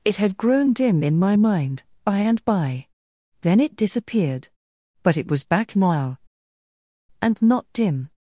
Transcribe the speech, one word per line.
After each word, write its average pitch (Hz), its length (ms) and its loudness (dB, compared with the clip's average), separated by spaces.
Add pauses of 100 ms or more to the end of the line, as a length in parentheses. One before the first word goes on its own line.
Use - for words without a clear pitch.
It 208 140 -2
had 202 200 -2
grown 262 360 0
dim 220 320 0
in 151 160 0
my 196 160 2
mind, 190 500 0 (220)
by 202 140 -2
and 220 260 -2
by, 143 440 -2 (520)
then 180 200 4
it 294 160 -2
disappeared; 196 720 -2 (540)
but 165 140 2
it 139 120 -4
was 143 160 -2
back 208 300 -2
now, 156 440 0 (1000)
and 226 220 0
not 233 320 2
dim. 151 380 -2 (200)